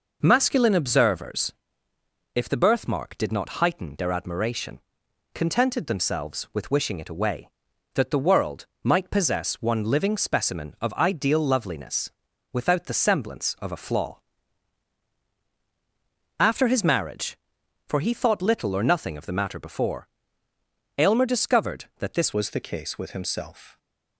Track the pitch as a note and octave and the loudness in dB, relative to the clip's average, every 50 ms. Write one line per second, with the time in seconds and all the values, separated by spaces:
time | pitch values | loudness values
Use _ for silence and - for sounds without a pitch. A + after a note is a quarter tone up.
0 | _ _ _ _ - D#3+ A#3 C4 - - - C4 A#3+ A3+ G3+ F3 C#3+ B2 - C#3+ | _ _ _ _ 4 4 6 4 4 2 2 4 4 4 4 2 0 2 4 4
1 | A#2+ G#2+ F#2 E2 - A#1+ - - - - _ _ _ _ _ _ _ _ _ _ | 4 4 2 0 -6 -10 -6 -6 -6 -6 _ _ _ _ _ _ _ _ _ _
2 | _ _ _ _ _ _ _ B2 A#2+ - - A#2+ D3+ G3+ A#3 A3 - - G#2 D#2 | _ _ _ _ _ _ _ -4 -2 0 0 4 4 4 4 2 0 -2 -2 -2
3 | A#1+ - - - G#2+ F#2+ A2 G#2 F2+ - - - E3+ F3 - _ F#2+ D2+ D2 - | -4 -8 -4 -4 -2 0 0 -2 -4 -4 -2 0 0 0 0 _ -10 -10 -6 -4
4 | F2+ F2+ F2+ F2+ - F2 F2 F2+ G#2+ A#2+ A#2+ - - - - - _ _ _ _ | -2 -2 -2 -2 -4 -4 -2 -2 -2 -2 -2 -6 -8 -10 -12 -16 _ _ _ _
5 | _ _ _ _ _ _ _ - E3+ E3 - A#3+ B3+ C4 B3 B3+ D#3+ - A2 F#2 | _ _ _ _ _ _ _ -2 -2 0 2 2 2 2 0 -4 -2 -2 -2 -2
6 | - - F#2+ D#2+ D2 D2+ - - - _ _ G#2+ - - C#3 C#3+ - - G2+ D#2+ | -2 -2 -2 -4 -4 -6 -8 -12 -12 _ _ -6 -2 0 0 0 0 -2 -6 -6
7 | D#2 - E2 E2+ G#2+ G#2+ E2+ C2 - _ _ _ _ _ _ _ _ _ _ - | -6 -8 -4 -2 -2 -2 -2 -4 -10 _ _ _ _ _ _ _ _ _ _ -2
8 | C3 - - C#3 C3+ E3+ F#3+ D3 F#2+ D2+ C#2+ D2 - _ _ _ _ A#2 D3 F#3+ | 0 2 0 2 4 4 4 4 4 0 -6 -10 -16 _ _ _ _ 2 2 2
9 | F#3 _ - G#3 F2 - G#2+ E2 E2 - - - A#2 A2+ A2+ A2+ G#2 G#2+ B2+ D3+ | 2 _ -2 0 0 2 -2 -2 -2 -6 -8 -2 -2 0 0 0 0 0 0 0
10 | F3+ G3+ G#3+ G3+ - - - A#2+ - - F#2+ E2+ D2+ D2+ - _ - A2+ - - | 0 0 -2 -2 -2 -2 -2 -2 -2 -2 -4 -6 -8 -8 -8 _ -6 -4 0 0
11 | D3 F#3 G3 C#3 - C#3 D3 D#3+ D#3 C#3 C3 B2+ A#2 G2 E2 C#2+ - - - - | 0 0 0 0 0 2 2 2 2 2 0 0 0 -4 -8 -8 -8 -8 -6 -6
12 | - - _ _ _ _ _ _ _ _ - B2 - - F3+ F3 _ - - - | -6 -8 _ _ _ _ _ _ _ _ -6 -2 2 2 2 2 _ -4 -4 0
13 | - G#3 G3 D3+ G#2 D#2 C2+ - - - - _ - F#2 F2 - - - A#2 G#2+ | 2 2 2 2 0 -6 -8 -6 -6 -6 -6 _ -6 -6 -6 -8 -4 -2 0 0
14 | E2 - - _ _ _ _ _ _ _ _ _ _ _ _ _ _ _ _ _ | 0 -2 -8 _ _ _ _ _ _ _ _ _ _ _ _ _ _ _ _ _
15 | _ _ _ _ _ _ _ _ _ _ _ _ _ _ _ _ _ _ _ _ | _ _ _ _ _ _ _ _ _ _ _ _ _ _ _ _ _ _ _ _
16 | _ _ _ _ _ _ _ - E3+ G#3+ A3+ - C4+ A3+ B3+ A#3+ F3 D#3+ C3+ A2 | _ _ _ _ _ _ _ 0 2 2 4 2 2 2 4 2 4 2 2 2
17 | F2 D2+ - - - - - _ _ _ _ _ _ _ _ _ _ - - C#3+ | 0 -4 -6 -8 -8 -8 -8 _ _ _ _ _ _ _ _ _ _ -2 -2 0
18 | D3 A3+ A#3+ - - A3+ G#3+ - F3+ G#3 A3+ - - G#2 F#2+ G2 G#2+ C3 F3 E3 | 0 0 -2 2 2 2 2 2 2 0 2 2 0 -2 0 2 2 2 2 2
19 | - F#2 D2+ D2 - - F2+ F#2+ G2+ F#2+ - E2 - D2+ - - B2+ G2+ D2+ A#1+ | 0 -6 -8 -6 -6 -4 -2 -2 -2 -2 -6 -10 -10 -8 -4 -2 -2 -2 -2 -6
20 | - _ _ _ _ _ _ _ _ _ _ _ _ _ _ _ _ _ _ - | -10 _ _ _ _ _ _ _ _ _ _ _ _ _ _ _ _ _ _ 2
21 | D3+ F#3+ A3 A#3+ B3+ A#3 B3 - - - - A3+ C3+ G2 C#2+ - - _ _ _ | 2 4 4 4 2 2 0 -2 0 2 2 2 2 0 -6 -8 -12 _ _ _
22 | G2+ G2 - E3+ E3 - - G#2 G2+ - - B2 - - - D#2+ D2+ - - - | -6 -2 0 0 0 2 0 0 -2 0 -4 -6 -4 -4 -6 -6 -6 -8 -8 -8
23 | F#2 - - F#2+ F#2 - - F2+ D#2+ D#2 - - - - - _ _ _ _ _ | -8 -6 -6 -6 -4 -4 -6 -6 -8 -8 -14 -20 -20 -20 -20 _ _ _ _ _
24 | _ _ _ | _ _ _